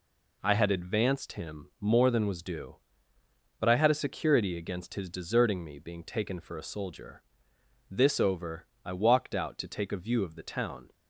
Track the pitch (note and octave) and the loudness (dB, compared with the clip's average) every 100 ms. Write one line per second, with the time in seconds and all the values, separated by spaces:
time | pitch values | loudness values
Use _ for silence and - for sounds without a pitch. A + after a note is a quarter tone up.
0 | _ _ _ _ G2+ G#2 G#2 F#2+ F2+ G#2+ | _ _ _ _ 0 4 4 2 0 2
1 | B2 C#3 - - E2 D2+ D2 _ G#2 A#2 | 2 0 -6 -8 -8 -8 -14 _ 2 4
2 | B2+ A#2 G#2 F2 E2+ E2 C2 - _ _ | 6 4 0 -2 -6 -6 -8 -14 _ _
3 | _ _ _ _ _ _ A2 A#2+ D3+ D3+ | _ _ _ _ _ _ 2 4 4 2
4 | C#3+ - D#3 C#3 G2 E2+ E2+ F2+ - - | -4 -2 2 4 2 -4 -4 -6 -6 -8
5 | F#2 F#2 E2+ A#2 A#2 F#2 D#2+ C#2+ F2 E2+ | -6 -8 0 4 4 0 -6 -10 -10 -10
6 | - A2+ - F2+ - E2 - G#2 F#2+ - | -6 -4 -4 -6 -6 -10 -8 -6 -6 -8
7 | A#1 - _ _ _ _ _ _ _ G2 | -16 -18 _ _ _ _ _ _ _ 2
8 | C#3 - G2+ F2+ E2+ D#2+ _ _ F2+ F#2 | 4 4 2 0 -6 -10 _ _ -8 2
9 | A2 B2 - F#2+ D#2+ - - - G2+ F#2+ | 4 4 2 -4 -4 -6 -10 -6 -4 -4
10 | F#2+ A#2+ F2+ D#2+ - - G#2 C2+ B1+ _ | -2 0 0 -6 -8 -6 -6 -6 -14 _